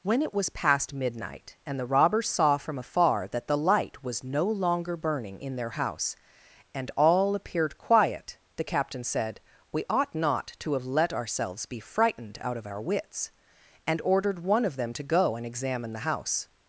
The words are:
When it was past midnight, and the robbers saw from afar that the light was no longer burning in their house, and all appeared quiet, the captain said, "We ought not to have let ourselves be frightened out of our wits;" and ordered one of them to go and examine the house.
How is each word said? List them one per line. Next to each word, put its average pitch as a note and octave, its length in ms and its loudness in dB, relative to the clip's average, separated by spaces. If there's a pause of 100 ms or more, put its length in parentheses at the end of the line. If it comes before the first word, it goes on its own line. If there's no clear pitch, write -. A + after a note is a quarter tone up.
When A#3+ 200 2
it - 100 -4
was G3 160 -2
past C#3+ 460 2
midnight, A#2 720 -6
and C#3+ 100 -4
the B2+ 100 -4
robbers E3+ 420 4
saw D3+ 280 4
from C#3+ 220 -6
afar B2 480 2
that - 220 -4
the D3 80 2
light D#3+ 480 0
was B2 180 -4
no C#3+ 240 0
longer F3 500 0
burning C3 460 -4
in C3+ 140 -4
their A#2 160 -4
house, A#2 440 -4 (600)
and C3 200 -6
all F#3 400 4
appeared E3 440 -2
quiet, E3 580 2 (200)
the D#3+ 60 -4
captain C#3 400 -2
said, A2 380 -2 (320)
"We D#3 160 -2
ought C4 240 0
not D3+ 460 0
to D3+ 140 -2
have B2+ 120 0
let D3+ 300 2
ourselves A2 500 -4
be A#2+ 140 -10
frightened C3 640 -2
out A#2+ 160 -4
of A2 80 -10
our G2+ 120 -6
wits;" - 520 -4 (560)
and E3 160 0
ordered F#3+ 420 2
one A3 220 4
of C#3+ 80 -2
them A#2+ 180 -2
to C#3+ 100 -8
go D3+ 320 2
and A#2 120 -6
examine A#2+ 460 -4
the A2+ 120 -8
house. C3 460 -4 (200)